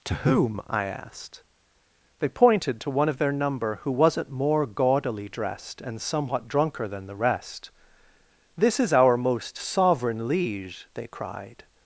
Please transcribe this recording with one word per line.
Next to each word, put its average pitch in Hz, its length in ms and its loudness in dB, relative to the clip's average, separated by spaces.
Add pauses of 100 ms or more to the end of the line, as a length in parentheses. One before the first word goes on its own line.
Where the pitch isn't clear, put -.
"To - 100 -2
whom?" 117 520 2
I 107 180 -2
asked. - 580 -12 (760)
They 147 100 0
pointed 196 520 4
to - 80 -4
one 143 180 2
of 147 120 -2
their 143 120 2
number 139 520 -2
who 139 80 -2
wasn't 147 400 2
more 143 340 0
gaudily 120 640 0
dressed 101 520 -8
and 113 200 -8
somewhat 131 460 -4
drunker 143 400 0
than 98 180 -10
the 98 100 -12
rest. 107 540 -2 (880)
"This 226 220 2
is 220 140 2
our 127 220 8
most 123 420 -2
sovereign 123 680 0
liege," 107 680 -4
they 117 120 -8
cried. 101 580 -12 (200)